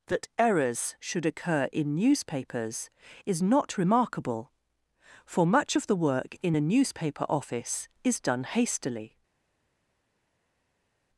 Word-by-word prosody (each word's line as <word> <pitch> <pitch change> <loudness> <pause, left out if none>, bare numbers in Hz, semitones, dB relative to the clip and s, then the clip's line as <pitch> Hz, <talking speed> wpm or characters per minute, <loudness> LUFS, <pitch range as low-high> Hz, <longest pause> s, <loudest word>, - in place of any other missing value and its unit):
That 455 -1 -2
errors 155 - +2
should 175 -3 -4
occur 155 -3 0
in 145 -1 -1
newspapers 135 - 0 0.4
is 190 -4 -1
not 245 +6 +3
remarkable, 175 - +1 0.7
for 175 - +2
much 290 - +4
of 310 - +1
the 215 - +2
work 140 -6 0
in 170 -4 +1
a 150 - +3
newspaper 165 - +1
office 125 -4 -3 0.2
is 250 -3 +1
done 125 -1 -1
hastily. 130 - -2
165 Hz, 115 wpm, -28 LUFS, -, 0.7 s, much